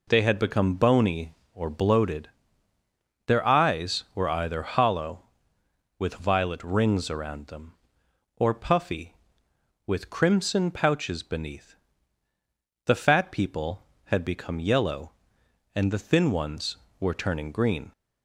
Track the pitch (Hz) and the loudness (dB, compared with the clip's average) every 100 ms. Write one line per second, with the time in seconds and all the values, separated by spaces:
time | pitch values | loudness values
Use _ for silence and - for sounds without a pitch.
0 | _ 117 110 101 104 110 95 92 120 127 | _ 2 4 0 0 2 2 4 4 6
1 | 107 82 80 _ _ - 82 76 98 110 | 4 0 -8 _ _ -8 -8 0 2 4
2 | 101 78 76 _ _ _ _ _ _ _ | 2 -4 -10 _ _ _ _ _ _ _
3 | _ _ - 117 120 139 165 82 87 - | _ _ 0 2 4 4 4 0 -4 -6
4 | - - 90 82 85 80 78 - 120 87 | -8 -4 -2 0 -2 -4 -2 2 2 0
5 | 80 87 _ _ _ _ _ _ _ _ | -6 -10 _ _ _ _ _ _ _ _
6 | 92 - 92 95 90 85 82 101 110 98 | -6 -2 0 2 0 -6 -2 2 2 2
7 | - 78 76 73 73 78 80 _ _ _ | -2 -6 -6 -10 -14 -16 -16 _ _ _
8 | _ _ _ _ 117 113 - 175 - 80 | _ _ _ _ 0 0 0 0 0 -10
9 | 87 _ _ _ _ _ _ _ - 92 | -10 _ _ _ _ _ _ _ -4 -4
10 | - - 170 196 - 196 180 - 156 147 | -4 0 2 2 2 0 -2 0 0 0
11 | - 85 - 80 78 71 _ _ _ _ | -4 -8 -6 -6 -6 -12 _ _ _ _
12 | _ _ _ _ _ _ _ _ - 120 | _ _ _ _ _ _ _ _ -2 2
13 | - 156 185 - 95 - 78 92 _ _ | 4 2 0 -4 -4 -2 -6 -8 _ _
14 | _ 98 87 87 - 85 87 131 95 71 | _ -2 -2 -6 -6 -4 0 0 0 -6
15 | 82 _ _ _ _ _ _ 101 98 104 | -12 _ _ _ _ _ _ -2 0 -2
16 | - 165 170 87 76 78 - - _ _ | 0 2 2 0 -4 -6 -10 -10 _ _
17 | 92 82 101 80 76 76 120 82 - _ | -4 -2 -2 -2 -4 -2 0 -2 -8 _
18 | _ _ | _ _